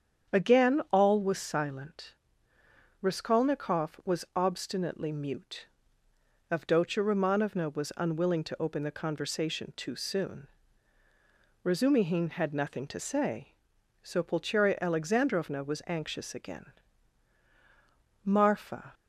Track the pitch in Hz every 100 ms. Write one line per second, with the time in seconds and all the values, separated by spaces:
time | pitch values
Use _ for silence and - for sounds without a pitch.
0 | _ _ _ 196 180 247 254 294 - 190
1 | 202 208 196 190 - 151 147 135 147 -
2 | - _ _ _ _ _ _ _ _ _
3 | 190 - - 226 262 277 - 170 156 -
4 | - 175 - - 185 180 - 190 170 -
5 | 156 151 143 131 _ - - _ _ _
6 | _ _ _ _ _ 165 - 165 175 -
7 | 208 196 185 202 214 185 156 151 147 -
8 | 170 160 180 170 156 175 156 156 147 -
9 | 160 151 143 - 160 - - - - 120
10 | - 196 180 - 139 _ _ _ _ _
11 | _ _ _ _ _ _ 180 175 262 277
12 | 170 170 170 - 156 147 143 131 143 -
13 | - 277 233 113 - _ _ _ _ _
14 | - 180 165 170 - 214 202 - 180 160
15 | 156 233 277 185 151 139 139 147 - 165
16 | 151 - - - - 85 - _ _ _
17 | _ _ _ _ _ _ _ _ _ _
18 | _ _ 196 202 208 202 - - 135 -